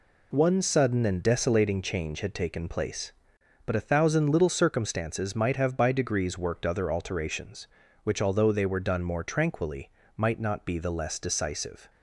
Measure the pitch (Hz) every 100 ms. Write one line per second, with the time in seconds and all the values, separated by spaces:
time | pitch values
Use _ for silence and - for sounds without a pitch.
0 | _ _ _ 135 165 190 - 156 131 123
1 | 110 92 110 120 - 113 104 98 - 95
2 | 80 76 101 - 85 - 85 - 73 -
3 | - _ _ _ _ _ - 110 - 147
4 | 160 156 147 160 180 - 170 127 110 95
5 | 80 - 95 110 113 135 131 127 120 131
6 | 120 104 90 90 87 82 87 87 87 85
7 | - 90 78 - - - - _ _ _
8 | - 104 101 98 110 104 98 92 95 90
9 | 87 85 85 - 165 - 82 69 - _
10 | _ - 110 117 110 104 - 85 87 85
11 | 78 - - - 76 73 - 50 - _